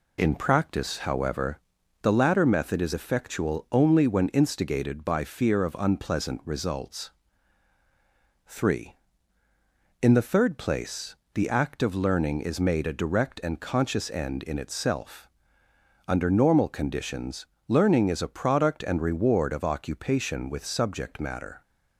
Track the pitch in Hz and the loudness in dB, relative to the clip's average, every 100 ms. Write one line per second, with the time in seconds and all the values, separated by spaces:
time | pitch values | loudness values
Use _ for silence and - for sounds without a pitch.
0 | _ - 85 71 - 139 - 73 69 - | _ 0 0 2 2 2 2 -6 -6 -6
1 | - 67 67 65 67 76 _ _ _ _ | -4 -2 -2 -2 -4 -6 _ _ _ _
2 | 110 110 139 190 151 90 - 87 85 82 | 2 4 4 4 4 2 0 -2 -2 -4
3 | - 123 - - 80 78 - 123 156 160 | -2 -4 -4 -6 -4 -4 0 2 4 4
4 | 139 95 92 139 147 - 80 69 69 73 | 4 2 2 2 2 0 -2 -2 -4 -6
5 | 82 78 73 - 120 104 87 - 98 98 | -2 -2 -4 0 2 2 0 0 0 0
6 | - 80 - 64 - 73 90 69 - - | 0 -4 -2 -8 -6 -4 -4 -6 -8 -14
7 | - _ _ _ _ _ _ _ _ _ | -16 _ _ _ _ _ _ _ _ _
8 | _ _ _ _ _ - 110 64 57 _ | _ _ _ _ _ 0 0 0 -6 _
9 | _ _ _ _ _ _ _ _ _ _ | _ _ _ _ _ _ _ _ _ _
10 | 123 120 - 190 240 151 - 67 58 - | 6 6 4 2 2 -2 -4 -4 -4 -12
11 | - - _ - 92 120 147 - 120 95 | -14 -18 _ -4 0 0 -2 -2 -2 0
12 | 95 92 76 73 87 82 90 80 78 71 | 0 2 0 -2 -4 0 0 0 -2 -4
13 | 82 98 135 - 85 80 - 123 131 107 | -2 0 -2 -4 -6 -6 -4 -2 0 -4
14 | - 78 69 67 - 73 65 - 135 76 | -4 -6 -4 -4 -4 -6 -6 -4 -2 -4
15 | 55 - - _ _ _ _ _ _ _ | -8 -20 -20 _ _ _ _ _ _ _
16 | - 92 87 98 143 160 98 - 73 67 | 0 2 4 4 6 4 2 -2 -4 -4
17 | - 65 64 - - _ - 123 208 143 | -6 -8 -8 -10 -16 _ 0 4 6 6
18 | 98 85 85 - 127 139 151 - - 87 | 4 2 -4 -4 0 2 0 -2 -2 0
19 | 82 82 120 107 71 76 85 71 - 78 | 0 0 2 2 0 -2 -2 -2 -6 -6
20 | - 135 - 67 65 71 - - 113 87 | -2 -2 -2 -6 -6 -8 -6 -4 -4 -4
21 | 62 - 71 62 50 - _ _ _ | -10 -6 -6 -6 -12 -18 _ _ _